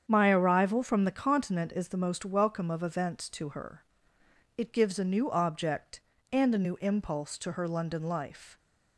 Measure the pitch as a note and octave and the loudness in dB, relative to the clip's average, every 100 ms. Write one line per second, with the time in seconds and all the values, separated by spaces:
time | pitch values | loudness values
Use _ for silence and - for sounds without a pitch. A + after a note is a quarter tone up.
0 | - G#3+ G3+ F#3+ F3+ F3+ F#3+ A3+ B3+ G#3+ | 4 6 6 6 6 4 4 0 0 2
1 | F#3+ - C4+ C#4+ - F3 E3 - F3 F#3 | 2 0 0 0 0 -4 -2 -4 -4 -2
2 | F3+ F3 G3 G3 G#3+ G#3+ F3 E3 F3 F3 | -2 -4 -2 2 2 0 -6 -4 -4 -2
3 | F3+ E3+ - - D3 - - - _ _ | -4 -6 -12 -10 -8 -8 -12 -16 _ _
4 | _ _ _ _ _ - A3+ A#3 G#3+ F#3+ | _ _ _ _ _ -8 -4 2 2 2
5 | F#3 G3 C#4 E3+ F3 D#3 D#3+ D3 _ - | 0 0 0 0 0 -2 -4 -4 _ -20
6 | _ _ _ B3+ C4 A3 F3+ - G3+ G#3 | _ _ _ 2 2 2 0 -2 -2 -2
7 | - D3 D3 - F#3 F3+ E3+ E3+ E3 E3 | -2 -6 -6 -10 -10 -6 -4 -4 -4 -4
8 | D#3+ E3+ C#3 - - - _ _ _ | -4 -6 -6 -14 -20 -20 _ _ _